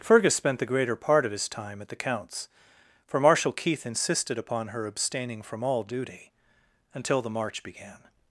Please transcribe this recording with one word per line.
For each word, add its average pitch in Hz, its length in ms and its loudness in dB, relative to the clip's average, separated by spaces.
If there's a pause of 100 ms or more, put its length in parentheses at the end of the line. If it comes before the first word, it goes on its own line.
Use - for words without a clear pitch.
Fergus 214 340 6
spent 135 220 0
the 131 80 -2
greater 123 300 0
part 151 300 4
of 107 60 -2
his 101 160 -6
time 104 340 -12
at 104 80 -16
the - 60 -10
count's, - 540 -6 (560)
for - 140 -2
Marshal 151 320 6
Keith - 340 -2
insisted 120 520 -2
upon 113 320 -6
her 107 180 -6
abstaining 117 560 -4
from 113 200 -8
all 127 200 0
duty, 123 480 -8 (640)
until 131 280 0
the 113 80 -6
march 110 320 -4
began. - 380 -18 (320)